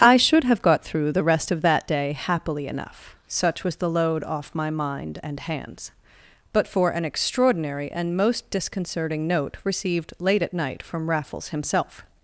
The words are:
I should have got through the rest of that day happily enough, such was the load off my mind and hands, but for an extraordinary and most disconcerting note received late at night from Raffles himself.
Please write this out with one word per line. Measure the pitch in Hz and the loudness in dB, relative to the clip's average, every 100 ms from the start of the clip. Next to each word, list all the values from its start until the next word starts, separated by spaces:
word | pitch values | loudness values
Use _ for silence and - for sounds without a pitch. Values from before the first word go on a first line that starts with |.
I | 240 254 | 8 8
should | - 320 | 6 4
have | 254 233 | 4 4
got | 175 151 | 4 4
through | - 156 151 | 2 -2 0
the | 151 | 2
rest | 156 160 - | 2 0 0
of | 165 | 0
that | 165 151 - | 2 2 0
day | 147 143 147 | -2 -2 -4
happily | - 170 - 147 139 | -2 -2 -2 -6 -4
enough, | 135 - - - - _ | -6 -8 -16 -20 -20 _
such | - 175 - | 0 0 0
was | 180 - | -4 -2
the | 175 | -2
load | 165 165 160 | 2 0 0
off | - 151 - | -4 -6 -6
my | 165 156 | -4 -2
mind | 156 147 139 156 151 | -2 -4 -4 -8 -8
and | 151 143 | -8 -8
hands, | - 156 - - - _ _ - - _ _ | -6 -6 -8 -14 -18 _ _ -20 -20 _ _
but | 208 - | 0 0
for | 190 180 | 2 2
an | 170 | 2
extraordinary | 160 - - - 254 185 151 143 143 | -4 -4 -4 2 2 2 -2 -4 -4
and | - 170 175 | -4 -2 2
most | 214 240 _ | 2 0 _
disconcerting | 190 - 196 175 170 160 156 | -6 -4 -6 -4 -4 -2 -2
note | 160 175 139 - | 0 0 0 -4
received | 196 185 185 170 165 - | -4 -2 0 -2 -4 -4
late | 185 202 | 2 2
at | 170 | 0
night | 175 139 - | -2 -4 -6
from | - 165 160 | -8 -4 0
Raffles | 160 143 151 - | -2 -2 -10 -6
himself. | 151 151 185 - - - _ | -6 0 0 -2 -10 -20 _